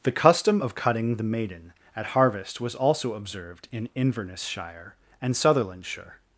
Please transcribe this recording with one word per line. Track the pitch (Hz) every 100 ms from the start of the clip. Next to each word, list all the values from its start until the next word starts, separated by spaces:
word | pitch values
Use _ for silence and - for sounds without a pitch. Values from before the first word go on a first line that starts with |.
The | -
custom | - 156 170 - 208
of | 127 -
cutting | 123 113 113 113
the |
Maiden | 110 113 107 87 85 _ _ 110
at | 107
harvest | 131 131 104 92 -
was | 120 117
also | 131 156 123
observed | 107 98 98 85 87 -
in | 117 117 131
Inverness | 131 117 92 92
shire | - - 85 85 85 - _ _
and | 127
Sutherlandshire. | 123 156 143 98 90 92 - 90 - _